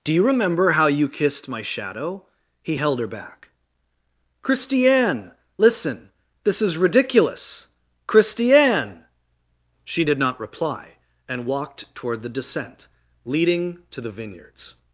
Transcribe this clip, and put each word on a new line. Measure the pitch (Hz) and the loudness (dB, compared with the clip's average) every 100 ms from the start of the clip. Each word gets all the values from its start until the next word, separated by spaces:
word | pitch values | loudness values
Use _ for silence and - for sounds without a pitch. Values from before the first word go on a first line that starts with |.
Do | - | 0
you | 160 | 2
remember | 226 262 196 170 185 | 2 2 0 2 2
how | 156 156 | 4 2
you | 143 143 | 2 0
kissed | - 143 - - | 0 -2 -2 -6
my | 117 | -8
shadow?" | - - 98 101 156 190 _ _ _ _ | -6 -8 -8 -8 -10 -10 _ _ _ _
He | - 147 | -6 -2
held | 147 127 | -2 -2
her | 110 | -4
back: | 107 - - - _ _ _ _ _ _ _ _ _ | -8 -14 -20 -20 _ _ _ _ _ _ _ _ _
"Christiane | - 269 - 269 254 262 233 123 92 _ _ - | -2 0 0 2 4 4 2 -2 -8 _ _ 2
listen | 214 - 156 110 - _ _ _ | 4 4 -2 -6 -16 _ _ _
this | 208 185 | -2 0
is | 214 160 | 0 2
ridiculous | 185 233 262 240 147 87 - - - _ _ _ - | 4 4 4 4 2 -2 -6 -6 -10 _ _ _ 2
Christiane!" | 214 214 - 240 277 277 185 104 85 _ _ _ _ _ _ _ _ | 4 4 2 4 6 6 2 -4 -12 _ _ _ _ _ _ _ _
She | - - | -8 -2
did | 151 139 | 0 0
not | 135 127 | 0 -2
reply, | 110 - 160 110 - _ _ _ - | -12 -6 -4 -4 -12 _ _ _ -10
and | 123 | -8
walked | 120 139 143 - - | -4 -4 -6 -12 -16
toward | - 123 117 | -10 -6 -6
the | 117 | -6
descent | 123 127 156 113 - - _ _ _ 120 | -6 -4 -6 -8 -16 -20 _ _ _ -6
leading | 151 170 175 175 175 _ | 0 0 0 -4 -8 _
to | - | -10
the | 117 | -10
vineyards. | 101 107 87 - - - - _ | -10 -14 -14 -20 -18 -20 -20 _